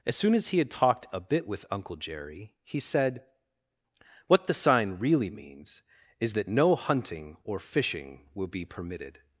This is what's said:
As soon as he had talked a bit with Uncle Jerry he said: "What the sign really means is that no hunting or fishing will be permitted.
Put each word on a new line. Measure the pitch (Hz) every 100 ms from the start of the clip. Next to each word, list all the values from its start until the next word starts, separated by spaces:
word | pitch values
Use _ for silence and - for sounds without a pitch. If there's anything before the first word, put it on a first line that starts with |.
As | -
soon | - 208
as | 226 -
he | 180
had | 143
talked | - 127 120 -
a | 95
bit | 90 160 165
with | 98 -
Uncle | 98 95
Jerry | 80 80 78 73 80 107 _
he | _ 147
said: | - 151 135 123 _ _ _ _ _ _ _ _ - - _
"What | 185 -
the |
sign | 160 151 123 104 92
really | 127 160 98
means | - 71 69 - - _ _ _ _
is | 117
that | 107 98
no | 113 170
hunting | 170 - 139 - 80 76 78
or | - 98
fishing | - 151 - 82 69 65 -
will | 98 92
be | 92
permitted. | 85 - 87 87 69 - _ _